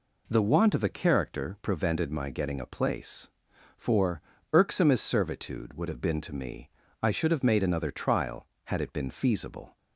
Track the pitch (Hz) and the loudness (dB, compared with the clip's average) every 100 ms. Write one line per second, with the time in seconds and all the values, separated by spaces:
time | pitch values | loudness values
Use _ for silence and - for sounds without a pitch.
0 | _ _ _ 110 104 156 214 127 98 - | _ _ _ 0 4 4 4 2 -2 0
1 | 175 123 76 - 69 98 - 87 85 82 | 2 2 0 -4 -6 -4 -2 0 0 0
2 | 76 76 69 64 71 69 62 - 131 117 | -2 -2 -4 -4 -4 -4 -8 -4 -4 -4
3 | - - - _ _ _ - _ - 110 | -10 -16 -16 _ _ _ -20 _ 0 2
4 | 95 85 _ _ _ 160 190 - 160 127 | 2 -2 _ _ _ 4 4 4 4 4
5 | - 117 82 - - 62 58 71 82 73 | 2 0 0 -4 -8 -8 -8 -6 -6 -2
6 | 82 78 - 69 64 55 64 _ _ _ | -2 -2 -4 -6 -6 -10 -16 _ _ _
7 | 113 104 160 156 127 107 92 85 78 - | -2 0 0 2 2 4 2 0 -2 -4
8 | - 107 64 57 _ _ - 90 73 76 | 0 0 0 -6 _ _ -4 -4 -2 -4
9 | 67 - 131 101 62 50 52 _ _ | -6 -2 0 0 -4 -12 -16 _ _